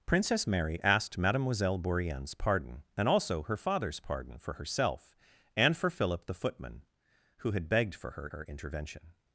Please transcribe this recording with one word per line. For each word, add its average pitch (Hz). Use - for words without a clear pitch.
Princess 214
Mary 82
asked 101
Mademoiselle 101
Bourienne's 87
pardon, 71
and 104
also 123
her 107
father's 135
pardon 64
for -
herself -
and 143
for 185
Philip 90
the 95
footman, 62
who 117
had 87
begged 110
for -
her 73
her 76
intervention. 76